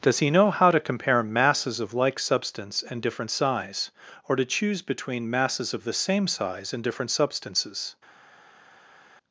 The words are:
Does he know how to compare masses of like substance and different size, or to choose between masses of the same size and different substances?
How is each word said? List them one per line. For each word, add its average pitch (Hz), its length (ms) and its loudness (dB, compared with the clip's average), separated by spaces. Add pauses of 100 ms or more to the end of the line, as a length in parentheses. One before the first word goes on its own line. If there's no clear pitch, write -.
Does 127 160 4
he 147 140 2
know 196 180 6
how 180 220 6
to 160 80 4
compare 123 420 2
masses 117 580 2
of 104 140 -4
like 131 240 2
substance - 720 -2
and 120 140 -6
different 120 260 -4
size, 107 640 -2 (360)
or 135 80 4
to 131 100 2
choose 208 360 -2
between 120 480 -4
masses 127 460 0
of 113 80 -8
the 113 100 -2
same 196 320 0
size 98 480 -4
and 120 100 -6
different 120 280 -4
substances? - 840 -4 (1400)